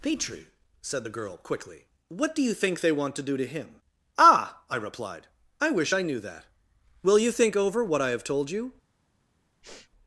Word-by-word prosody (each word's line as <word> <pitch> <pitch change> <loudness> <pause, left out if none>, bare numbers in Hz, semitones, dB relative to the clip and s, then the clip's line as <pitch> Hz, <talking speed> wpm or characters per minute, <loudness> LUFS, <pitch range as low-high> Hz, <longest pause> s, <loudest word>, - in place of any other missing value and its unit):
Petrie," 300 +2 -4 0.3
said - - -6
the - - -10
girl - - -10
quickly, - - -10 0.2
"what 315 +1 -3
do 305 - -2
you 235 -7 +1
think 185 -5 -1
they 165 -2 +2
want 140 -1 -3
to 140 -1 -7
do 140 - -1
to 135 - -3
him?" 155 +6 -11 0.4
"Ah!" 335 0 +8
I - - -2
replied, - - -9 0.3
"I 300 +2 +2
wish 245 - +1
I 190 0 +2
knew 145 -8 -4
that." 105 -1 -14 0.6
"Will 200 +2 +6
you 235 +3 +4
think 225 -3 +2
over 200 +4 +1
what 150 -9 0
I 130 - 0
have 120 - -4
told 145 +1 -3
you? 230 +6 -6
195 Hz, 190 wpm, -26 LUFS, 145-240 Hz, 0.6 s, Ah